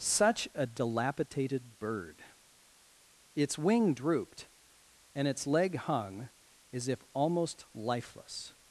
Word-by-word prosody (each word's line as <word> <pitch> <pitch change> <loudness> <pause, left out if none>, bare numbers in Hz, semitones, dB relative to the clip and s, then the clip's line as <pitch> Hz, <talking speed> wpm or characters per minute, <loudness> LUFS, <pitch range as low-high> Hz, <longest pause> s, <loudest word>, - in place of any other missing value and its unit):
Such 215 +1 +5
a 140 - +1
dilapidated 130 +1 -1
bird! 105 -8 -6 1.1
Its 145 0 +1
wing 200 +1 +6
drooped 145 +6 -1 0.7
and 140 0 +1
its 140 - -1
leg 160 +4 +4
hung 120 - -3 0.4
as 125 0 -4
if 130 -2 -1
almost 165 +4 +1
lifeless. 120 +2 -5
135 Hz, 105 wpm, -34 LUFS, 120-155 Hz, 1.1 s, wing